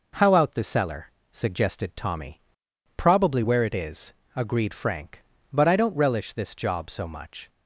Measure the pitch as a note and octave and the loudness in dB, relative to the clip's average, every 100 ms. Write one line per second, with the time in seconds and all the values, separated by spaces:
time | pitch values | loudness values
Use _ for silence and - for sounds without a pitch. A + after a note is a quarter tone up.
0 | _ - G3+ F#3 D3+ - - B2 F2+ C#2+ | _ 2 6 6 4 0 0 0 0 -6
1 | - _ _ - A2+ F2+ G2+ - F2+ - | -12 _ _ -4 -4 0 0 0 -8 -6
2 | G2+ E2 C2+ - _ _ _ _ _ - | -6 -6 -8 -14 _ _ _ _ _ 0
3 | E3+ F#3+ F#3 C3 A2 A#2+ A2+ F#2+ D#2+ - | 4 4 4 2 2 2 0 -2 -6 -10
4 | - _ _ - A2 A#2+ G#2 - A#2 E2 | -14 _ _ -8 -2 0 -2 -2 -4 -4
5 | - - _ _ _ C3+ D3+ F#3+ A3+ D#3 | -12 -20 _ _ _ 2 4 4 2 2
6 | C#3+ A2+ - - G#2 - G#2+ F2 D#2+ - | 0 0 -4 -6 -8 -4 -4 -4 -6 -8
7 | E2+ D#2 - - - _ | -8 -8 -14 -16 -16 _